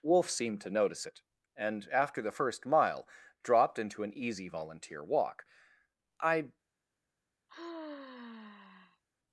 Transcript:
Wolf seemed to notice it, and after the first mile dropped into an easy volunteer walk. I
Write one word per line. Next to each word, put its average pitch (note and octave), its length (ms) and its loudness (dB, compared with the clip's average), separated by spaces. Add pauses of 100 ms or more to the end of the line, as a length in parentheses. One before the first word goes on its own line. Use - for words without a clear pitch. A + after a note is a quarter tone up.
Wolf F3 280 4
seemed A2 320 -4
to - 80 -10
notice F#2+ 380 2
it, - 160 -16 (340)
and G#2+ 340 -4
after C3 320 2
the G#2+ 100 -2
first - 360 -4
mile B2 420 4 (340)
dropped A#2+ 360 4
into G#2+ 260 -4
an G#2 100 -6
easy G#2+ 340 -6
volunteer D#2+ 560 -10
walk. G#2+ 420 -2 (760)
I D#3+ 320 0 (2750)